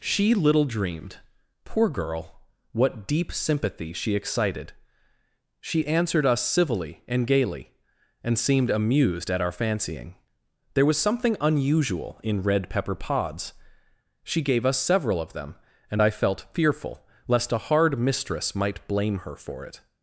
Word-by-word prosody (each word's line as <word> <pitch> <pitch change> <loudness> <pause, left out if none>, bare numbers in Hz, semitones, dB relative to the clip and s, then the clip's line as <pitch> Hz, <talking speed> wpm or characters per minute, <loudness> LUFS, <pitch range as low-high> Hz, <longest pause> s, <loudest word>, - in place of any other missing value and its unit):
She 210 +3 +3
little 150 -7 +4
dreamed, 95 - -5 0.4
poor 225 0 +2
girl, 80 - -6 0.3
what 115 -4 0
deep 160 +6 -1
sympathy 105 - -2
she 105 +3 -1
excited; 100 - -2 0.9
she 160 -2 -1
answered 165 0 +2
us 125 -2 +4
civilly 120 - 0
and 125 -1 0
gaily, 135 -1 0 0.5
and 115 -1 +1
seemed 130 0 +3
amused 110 - +2
at 90 -1 0
our 90 0 0
fancying 95 - -4 0.6
there 140 0 +4
was 155 -1 +3
something 225 +6 +1
unusual 145 - +1
in 105 -3 -1
red 100 -2 +1
pepper - - -3
pods; - - -4 0.7
she 165 - -1
gave 130 -4 +1
us 130 0 +3
several 130 - +2
of 80 - -10
them, - - -9 0.4
and 105 +1 +1
I 105 0 +6
felt 95 -2 -2
fearful 155 -4 -1 0.2
lest 120 0 +2
a 115 -2 -2
hard 155 -3 +4
mistress 135 -1 -1
might 100 0 -3
blame 100 0 -1
her - - -9
for - - -11
it. - - -15
125 Hz, 145 wpm, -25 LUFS, 100-150 Hz, 0.9 s, I